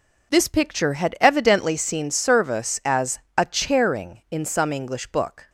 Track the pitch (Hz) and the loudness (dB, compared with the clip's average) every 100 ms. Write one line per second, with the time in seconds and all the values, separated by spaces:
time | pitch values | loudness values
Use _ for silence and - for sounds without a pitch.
0 | _ _ _ 320 - 311 302 - 151 143 | _ _ _ 0 2 0 -2 -2 -2 0
1 | - - 262 285 226 202 160 160 - 165 | -4 4 4 4 4 4 2 -4 -4 -4
2 | 147 - - 240 156 110 113 - 139 131 | -4 -2 2 2 2 -4 -4 -4 0 0
3 | 127 - _ - 175 - - 269 226 120 | 0 -6 _ 0 0 -2 0 2 2 -2
4 | 87 113 _ 160 151 - 151 139 127 127 | -8 -18 _ -8 -4 -2 -2 -4 -6 -8
5 | - 156 - - - | -4 -4 -4 -8 -20